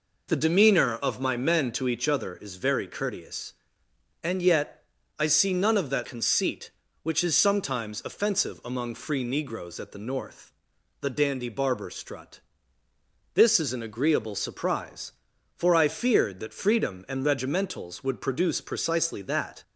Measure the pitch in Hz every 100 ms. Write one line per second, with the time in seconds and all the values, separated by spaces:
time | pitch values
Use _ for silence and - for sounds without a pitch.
0 | _ _ - 143 160 175 214 185 127 113
1 | 143 110 131 123 139 170 127 - 131 117
2 | - 143 101 87 101 90 131 131 95 -
3 | 135 101 82 - - _ _ _ _ _
4 | _ _ 165 185 175 156 151 - _ _
5 | _ - 151 - 196 180 202 214 143 131
6 | - 120 107 - 185 101 - _ _ _
7 | 160 156 175 - 202 202 - 127 107 104
8 | 120 - 208 202 113 90 123 127 120 113
9 | - 143 120 139 143 110 87 - 104 101
10 | 110 131 104 - - _ _ _ _ _
11 | 139 127 143 131 120 107 139 113 95 -
12 | - 95 82 - _ _ _ _ _ _
13 | _ _ _ - 220 - 143 123 113 107
14 | 151 143 110 101 - - 180 139 87 -
15 | - _ _ _ _ _ 175 165 151 -
16 | 247 202 110 92 110 - 196 233 131 92
17 | 95 135 139 139 131 170 196 - 87 -
18 | 131 127 - 127 160 135 - 117 - 170
19 | - 107 95 151 107 - -